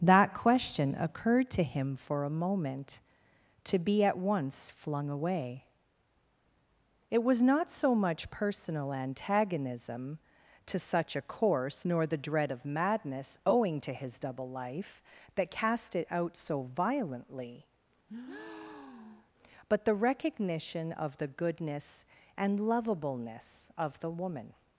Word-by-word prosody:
That 185 +3 +9
question 235 - +3
occurred 235 - +3
to 180 - +3
him 135 -2 -2
for 145 +3 -3
a 145 - -2
moment 155 -6 -2 0.6
to 195 - +3
be 205 +4 +4
at 200 - +5
once 180 -8 -1
flung 145 -1 -4
away. 145 -4 -3 1.5
It 230 +1 +4
was 250 -1 +5
not 285 +7 +6
so 280 -4 +3
much 185 -8 +1
personal 160 -9 -3
antagonism 135 - -1 0.5
to 190 - -1
such 165 -1 0
a 140 - -1
course 145 - 0
nor 170 -2 +3
the 160 +1 -1
dread 150 +1 0
of 135 0 -7
madness 145 -3 -1
owing 195 -6 +4
to 135 - -5
his 130 -1 -8
double 130 -2 -6
life 130 +9 -8 0.3
that - - 0
cast 225 -1 0
it 170 -3 -1
out 170 0 -1
so 145 -5 -3
violently, 130 - -3 2.0
but 210 0 +3
the 220 - +5
recognition 185 - -1
of 155 -4 -5
the 150 - -3
goodness 155 0 -4 0.3
and 205 +2 +1
lovableness 145 - -2
of 155 -4 -3
the 165 - -5
woman. 170 -8 -7
165 Hz, 125 wpm, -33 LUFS, 135-205 Hz, 2.0 s, That